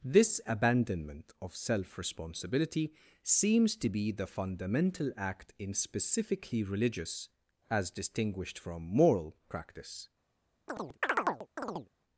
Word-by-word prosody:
This 210 - +6
abandonment 105 -10 +1
of 90 -3 -10
self 110 -7 -1
responsibility 90 - -3 0.3
seems 220 +2 +6
to - - -1
be 105 +2 -1
the 100 -2 -5
fundamental 110 - -1
act 95 -2 -6
in 100 -1 -7
specifically 195 - 0
religious, 100 -3 -2 0.4
as 100 -6 0
distinguished 95 -2 -4
from 85 -2 -9
moral 90 - +4
practice. - - -11
105 Hz, 95 wpm, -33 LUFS, 95-145 Hz, 0.4 s, This